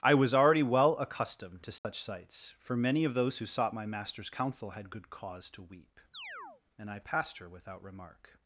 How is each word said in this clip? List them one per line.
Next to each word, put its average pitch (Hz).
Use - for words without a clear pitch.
I 139
was 135
already 147
well 135
accustomed 101
to -
such -
sights, -
for -
many 127
of 143
those 127
who 113
sought 110
my 110
master's 107
counsel 127
had 101
good -
cause 90
to -
weep, 90
and 104
I 104
passed -
her 90
without 90
remark. 92